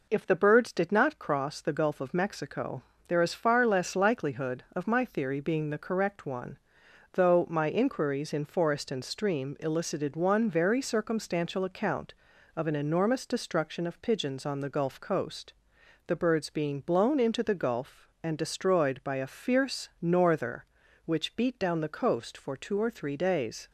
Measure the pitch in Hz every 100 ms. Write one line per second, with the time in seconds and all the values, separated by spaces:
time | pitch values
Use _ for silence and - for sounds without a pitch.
0 | _ 208 - 185 202 226 233 - 165 208
1 | 285 - - 143 139 - - 147 156 -
2 | 131 175 196 - 143 - 123 131 _ _
3 | - 175 170 - 233 240 240 190 175 185
4 | 202 247 151 113 131 127 - 180 196 240
5 | 254 - 135 139 147 160 151 147 - 185
6 | 196 - 147 123 - 139 _ _ _ -
7 | _ - 180 175 - 160 151 190 269 -
8 | 147 139 151 151 147 - 160 143 - 131
9 | - - 214 151 135 143 156 160 165 151
10 | 147 156 185 208 226 160 180 254 - 220
11 | - 220 - 170 170 190 185 - 202 143
12 | 156 - _ - _ - 151 151 147 170
13 | 202 254 - 247 - 170 156 - 170 -
14 | - 214 143 135 147 139 139 151 135 -
15 | - 185 151 - - _ _ _ - _
16 | - 170 170 160 - - 147 143 - 175
17 | 226 302 226 226 226 185 135 120 143 -
18 | _ _ 165 151 160 - 190 185 143 131
19 | - 135 131 - - 254 269 - - _
20 | 170 175 175 156 120 120 - _ _ _
21 | - 160 - - 254 - 185 170 156 -
22 | 247 120 - - - 135 - 202 226 -
23 | 147 143 180 175 110 - -